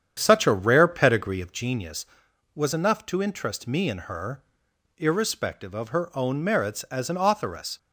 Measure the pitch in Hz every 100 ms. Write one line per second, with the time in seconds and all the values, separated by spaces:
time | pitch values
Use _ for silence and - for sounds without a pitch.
0 | _ - - 214 - 101 104 135 170 -
1 | 135 113 - 95 87 - 120 123 85 78
2 | - _ _ _ _ - 147 160 196 220
3 | - 180 202 202 117 - - 143 180 92
4 | - 85 98 139 _ _ _ _ _ _
5 | 156 180 220 - 98 - 95 104 113 165
6 | - 135 127 139 180 214 104 - - 131
7 | 127 180 196 208 110 82 - - _